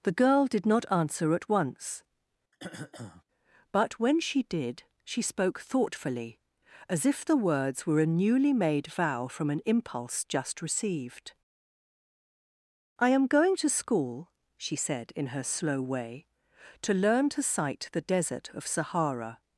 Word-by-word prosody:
The 200 - +1
girl 270 +7 +5
did 225 -3 -2
not 220 0 +3
answer 165 -2 +2
at - - -6
once; 195 - -1 1.7
but, - - +1
when 275 +8 +3
she 280 -4 0
did, 155 - -6 0.2
she 240 - -4
spoke 190 -3 -1
thoughtfully, 125 - -3 0.5
as 180 +7 +1
if 280 - +1
the 315 -3 +4
words 135 - 0
were 155 -2 +3
a 155 - +4
newly 220 - +4
made 160 - +1
vow 150 -8 -1
from 145 +4 -4
an 150 +2 -2
impulse 175 - -1
just 135 -3 -3
received. 160 - -4 1.7
"I 245 - +5
am 270 +1 +4
going 340 +6 +6
to 300 - +4
school," 145 - -1 0.3
she 155 - -4
said 135 -5 -3
in 145 -3 -4
her 135 +1 -6
slow 145 -2 -1
way, 130 +1 -6 0.6
"to 210 - +1
learn 220 +9 +4
to 290 - -3
'sight' 145 - -1
the 165 -3 -3
Desert 165 -8 -2
of 150 - -10
Sahara." 140 -9 -2
165 Hz, 145 wpm, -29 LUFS, -, 1.7 s, going